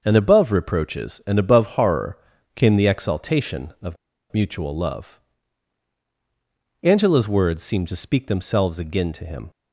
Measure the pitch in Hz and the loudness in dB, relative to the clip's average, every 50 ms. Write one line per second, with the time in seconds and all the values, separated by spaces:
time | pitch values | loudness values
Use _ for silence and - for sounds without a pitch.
0 | _ 107 107 113 101 101 202 220 185 113 104 90 - - - 85 78 - - - | _ 4 4 4 6 6 6 6 6 4 0 -2 0 0 -2 -2 -2 -4 -6 -10
1 | 53 - - - _ - 101 104 95 98 123 117 110 - - - 117 98 82 64 | -10 -10 -14 -12 _ 0 0 0 4 6 4 4 4 2 -2 0 2 2 2 0
2 | 52 - - _ _ _ _ _ _ _ _ - 123 110 104 101 101 101 95 - | -4 -6 -10 _ _ _ _ _ _ _ _ 2 4 4 6 6 4 2 2 0
3 | - - 78 - - - 160 147 - - - 69 65 82 - _ - 90 85 _ | -4 -6 -6 -6 -4 -2 -2 -2 -2 -4 -8 -10 -10 -12 -16 _ -12 -12 -12 _
4 | _ _ _ _ _ _ - 110 104 - - - 82 71 76 80 87 78 67 - | _ _ _ _ _ _ -2 -2 -2 -2 -4 -8 -8 -6 -4 -4 -4 -4 -6 -8
5 | - - _ _ _ _ _ _ _ _ _ _ _ _ _ _ _ _ _ _ | -14 -18 _ _ _ _ _ _ _ _ _ _ _ _ _ _ _ _ _ _
6 | _ _ _ _ _ _ _ _ _ _ _ _ _ _ _ _ - 170 196 208 | _ _ _ _ _ _ _ _ _ _ _ _ _ _ _ _ 2 2 2 4
7 | 208 196 170 131 110 107 101 98 92 85 82 80 - - 117 95 90 - 92 - | 4 2 2 2 2 2 0 2 2 2 0 -4 -6 -4 -4 -4 -4 -4 -8 -10
8 | - - - 131 - - 104 92 - - - 104 95 90 82 87 85 78 85 95 | -6 -4 -4 -4 -2 -2 -4 -4 -2 -2 0 0 0 0 -2 -6 -10 -4 -4 -4
9 | 90 85 80 - 87 78 76 64 53 - _ _ _ _ | -4 -4 -6 -10 -12 -12 -12 -12 -14 -16 _ _ _ _